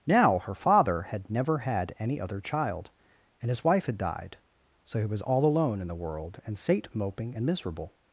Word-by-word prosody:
Now - - +7
her - - -8
father 85 -1 +5
had 105 -1 -8
never 130 +8 +1
had 115 -8 -2
any 125 +7 -2
other 100 -2 -6
child, 150 +7 -3 0.5
and 120 - -3
his 125 +1 -1
wife 180 +4 +4
had 125 -7 -3
died; - - -5 0.5
so 115 - -4
he 110 - 0
was 105 -1 -3
all 130 +6 +3
alone 150 -8 +3
in 90 - -6
the 85 0 -8
world 80 +1 -8
and 105 -2 -7
sate 100 +2 +2
moping 110 +4 -5
and 115 +2 -4
miserable. 140 - -3
110 Hz, 200 wpm, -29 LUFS, 100-130 Hz, 0.5 s, Now